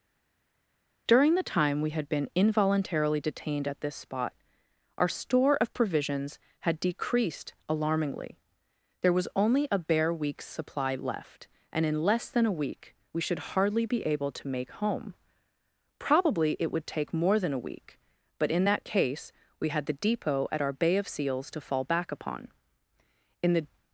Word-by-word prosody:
During 280 +8 +7
the 370 - +2
time 150 - +1
we 155 0 0
had 150 -2 -4
been 145 -3 -1
involuntarily 195 -7 +3
detained 145 -2 -3
at 140 - -6
this 145 -1 -4
spot, 130 -2 -5 0.7
our 180 - +4
store 260 +8 +3
of 225 - +1
provisions 145 - -1 0.2
had 165 -2 0
decreased 180 +1 -1
alarmingly; 155 -1 -1 0.6
there 180 - +6
was 180 +1 +1
only 245 +9 +3
a 200 - +3
bare 160 -1 +2
week's 150 -3 -5
supply 135 -4 -3
left, - - -7 0.2
and 160 - 0
in 155 0 0
less 215 +5 +2
than 235 -2 +3
a 195 -7 0
week 145 -3 -6 0.2
we 165 - -2
should 175 +1 -3
hardly 205 +4 +2
be 230 0 -2
able 145 -2 0
to 140 - -10
make 125 -1 -4
home; 210 -1 -3 0.8
probably 290 - +3
it 165 - 0
would 165 -1 -3
take 150 -2 -4
more 180 +6 +3
than 180 -6 -1
a 130 -2 -3
week, - - -11 0.4
but - - +1
in 180 +3 +3
that 205 +1 +3
case 150 -8 -1 0.3
we 155 - -1
had 150 -1 -2
the 150 -2 -3
depot 155 -10 0
at 155 - -1
our 140 -1 0
Bay 170 +7 +3
of 200 - -2
Seals 135 -1 -3
to 155 - -7
fall 130 0 -2
back 170 +2 0
upon. - - -7 0.9
In 175 0 +4
the 160 -4 -2
160 Hz, 170 wpm, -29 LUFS, 145-200 Hz, 0.9 s, During